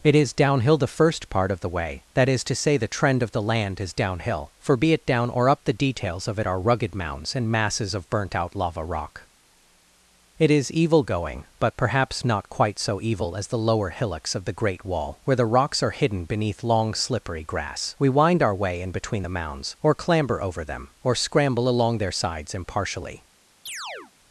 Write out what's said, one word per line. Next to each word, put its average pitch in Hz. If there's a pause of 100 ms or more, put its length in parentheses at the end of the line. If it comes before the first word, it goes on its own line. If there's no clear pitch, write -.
It 147
is 147
downhill 139
the 127
first -
part 95
of 92
the 95
way, 82 (120)
that 131
is 131
to -
say, 147
the 117
trend 131
of 113
the 120
land 104
is 95
downhill, 92
for -
be 156
it 151
down 120
or 123
up, 143
the 143
details 101
of 104
it 107
are 92
rugged 107
mounds 76
and 117
masses 107
of 95
burnt 101
out 90
lava 85
rock. 78 (1120)
It 156
is 147
evil 160
going, 82 (140)
but 120
perhaps 131
not 110
quite 107
so 101
evil 101
as 101
the 120
lower 110
hillocks 87
of 92
the 101
great 95
wall 78
where 135
the 120
rocks 123
are 117
hidden 101
beneath 107
long 110
slippery 87
grass. 76
We 139
wind 151
our 110
way 90
in 92
between 95
the 87
mounds, 80
or 151
clamber 151
over 87
them, 69 (120)
or 127
scramble 127
along 117
their 95
sides 80
impartially. 90 (1040)